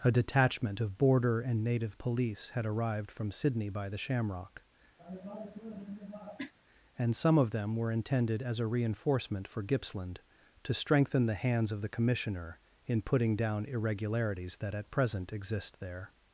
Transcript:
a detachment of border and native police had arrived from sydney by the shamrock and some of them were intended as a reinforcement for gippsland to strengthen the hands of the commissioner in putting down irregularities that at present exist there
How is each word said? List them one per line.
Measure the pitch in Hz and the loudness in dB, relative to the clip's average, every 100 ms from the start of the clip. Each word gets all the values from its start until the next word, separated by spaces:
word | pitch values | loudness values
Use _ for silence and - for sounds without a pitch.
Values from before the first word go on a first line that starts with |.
a | 127 | 4
detachment | 120 117 139 127 - 107 101 | 4 4 4 4 2 -4 -2
of | 110 95 | -4 2
border | 135 131 123 113 | 6 6 4 2
and | 123 117 | 0 0
native | 113 120 110 - | 0 0 -2 -4
police | 127 120 120 101 - 123 | -2 0 0 -2 -6 -4
had | 110 | -2
arrived | 107 117 107 104 | 0 0 -2 -6
from | - 107 | -6 -6
sydney | - 151 113 104 | 0 0 0 -2
by | 101 98 | -4 -6
the | 101 | -6
shamrock | - 127 110 92 92 - _ _ _ _ 185 185 196 208 208 220 226 196 202 202 202 208 202 - 285 _ _ _ _ - | -2 0 0 -4 -8 -16 _ _ _ _ -14 -12 -10 -10 -12 -12 -12 -12 -12 -12 -12 -14 -14 -10 -12 _ _ _ _ -2
and | 117 | 0
some | 117 165 160 | 2 4 6
of | 120 | 4
them | 110 104 | 0 -2
were | 110 117 | -2 0
intended | 113 - 131 117 110 | 0 2 2 2 0
as | 123 117 | -2 -2
a | 110 | 0
reinforcement | 120 117 104 151 131 - 101 98 | 2 0 0 2 0 0 -6 -4
for | - | -8
gippsland | 98 135 - 101 90 87 _ _ _ _ | 0 0 0 -6 -6 -10 _ _ _ _
to | - | -4
strengthen | 117 - 151 135 139 117 | -2 4 4 6 4 2
the | |
hands | 104 127 117 110 | 2 2 2 2
of | 107 | 0
the | 104 | -4
commissioner | - 117 123 - 92 82 - _ _ - | 2 2 2 -2 -4 -6 -12 _ _ 0
in | 117 | 0
putting | - 131 113 | 2 2 4
down | 107 110 107 | 2 2 0
irregularities | 107 120 110 101 107 113 110 90 90 - | -2 -2 -2 -2 -2 0 0 -2 -6 -6
that | 104 | -6
at | 104 101 | -6 -4
present | - 123 101 90 | 0 2 0 -4
exist | 110 98 107 - - | -8 -4 -4 -4 -10
there | 92 90 95 _ _ | -10 -10 -12 _ _